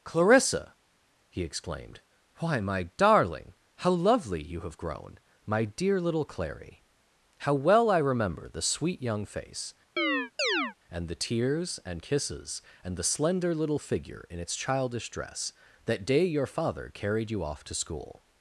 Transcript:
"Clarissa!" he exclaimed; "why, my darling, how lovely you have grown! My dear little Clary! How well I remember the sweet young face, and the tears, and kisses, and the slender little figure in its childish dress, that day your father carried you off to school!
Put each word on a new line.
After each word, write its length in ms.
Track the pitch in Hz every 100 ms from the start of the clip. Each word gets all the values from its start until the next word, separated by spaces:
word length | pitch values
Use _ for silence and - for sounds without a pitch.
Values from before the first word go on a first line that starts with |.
"Clarissa!" 680 | - 165 180 262 - 73 - _ _ _ _ _ _
he 140 | -
exclaimed; 580 | 82 - 92 71 57 - _ _ _ -
"why, 200 | 165 135
my 240 | 98 95 85 -
darling, 560 | 202 208 101 71 - - _
how 160 | - 180
lovely 500 | 180 185 254 127 85
you 200 | 80 85
have 140 | 87
grown! 440 | - 82 62 50 - _ _
My 180 | - 107
dear 380 | 107 - 185 190
little 240 | 170 160
Clary! 580 | 139 - 78 60 - - _ _ _ _ _ _
How 120 | 143
well 380 | 143 147 214 233
I 80 | 180
remember 500 | 139 123 104 80 -
the 140 | -
sweet 360 | - - 165 -
young 280 | 120 104 101
face, 480 | - - - - - _ - 587 508 466 - 508 349 254 - _
and 160 | 87 85
the 80 |
tears, 640 | 82 - 117 127 156 180 -
and 180 | - 87
kisses, 640 | - 143 - 71 80 - - -
and 140 | 92 90
the 60 |
slender 500 | 87 - 151 185 175
little 240 | 160 156 147
figure 480 | - 101 71 50 -
in 80 | 87
its 180 | 85 -
childish 540 | - 135 131 120 -
dress, 420 | - - - - _ - -
that 180 | - 110
day 220 | 98 139
your 220 | 175 147 127
father 420 | - 160 76 60
carried 400 | - 101 107 110
you 140 | 110
off 200 | 76 73
to 100 | -
school! 480 | 104 - 76 - - _ _